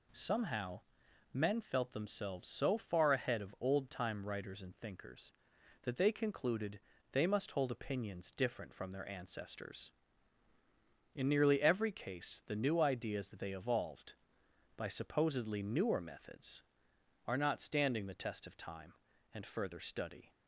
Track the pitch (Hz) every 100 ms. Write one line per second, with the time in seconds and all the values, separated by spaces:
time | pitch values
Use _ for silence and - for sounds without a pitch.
0 | _ - - 226 196 113 92 90 _ _
1 | _ - _ 127 160 226 - 131 127 113
2 | 104 - 101 92 - - 143 220 - 170
3 | 151 131 - 113 98 - 127 143 135 -
4 | 117 104 101 101 98 95 92 - 110 95
5 | 64 62 - _ _ _ - - - 123
6 | 196 - 220 - 127 113 104 101 _ _
7 | _ 131 175 202 - 143 131 123 - 131
8 | 110 90 - - 120 - 73 - 95 95
9 | - 95 90 - - - 50 - - _
10 | _ _ _ _ _ _ _ _ _ _
11 | _ - 131 147 147 143 147 190 220 -
12 | - 92 - - - 107 127 165 151 127
13 | 117 104 98 107 101 95 110 117 85 73
14 | - - _ _ _ _ _ - 107 -
15 | - - 160 135 110 104 101 127 233 131
16 | 82 71 - - - - _ _ _ _
17 | _ _ - 131 147 120 - 147 143 113
18 | 98 95 107 - 90 - - 80 80 -
19 | _ _ _ 110 - - 95 85 - -
20 | 87 71 - _